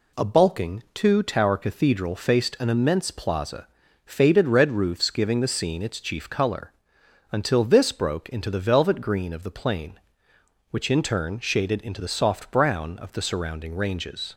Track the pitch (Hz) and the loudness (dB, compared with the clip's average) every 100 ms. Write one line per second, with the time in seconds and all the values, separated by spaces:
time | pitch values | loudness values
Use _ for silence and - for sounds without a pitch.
0 | _ - 104 156 185 - 85 101 - - | _ -4 4 6 6 2 -6 -6 -12 0
1 | 208 202 208 - 104 98 104 - 147 101 | 4 4 2 2 2 2 -2 0 2 2
2 | 87 92 - 123 - - 117 117 131 185 | -2 -4 2 2 2 -4 -2 2 2 0
3 | - - - 80 73 58 - _ _ _ | -2 -6 -4 -4 -6 -12 -16 _ _ _
4 | - - 139 175 160 117 151 107 92 85 | -16 4 6 6 6 4 4 2 0 0
5 | - - 107 120 127 - 85 82 104 - | -2 0 0 0 -2 -4 -4 -4 -6 -8
6 | - 82 - - 131 92 - _ _ _ | -8 -8 -8 -2 -2 -2 -12 _ _ _
7 | _ _ _ 110 - 127 113 220 269 - | _ _ _ -6 0 0 6 4 4 -2
8 | 85 78 - 117 104 98 95 127 165 180 | -4 -4 -6 -8 -4 -4 2 4 4 0
9 | - 98 90 82 92 - 131 92 78 - | -2 -2 -2 -8 -10 -6 -4 -4 -8 -16
10 | _ _ _ _ _ _ _ 113 - 135 | _ _ _ _ _ _ _ -8 0 0
11 | 151 98 80 107 - 113 95 107 - 95 | 2 -2 -2 -6 -2 -2 0 -4 -4 -8
12 | 87 - 113 95 - 127 147 90 78 95 | -8 0 0 0 -2 0 2 0 -6 -12
13 | 90 - - 92 82 80 80 85 101 90 | -10 -8 -4 -4 -4 -6 -8 -6 -4 -4
14 | - - - | -8 -10 -14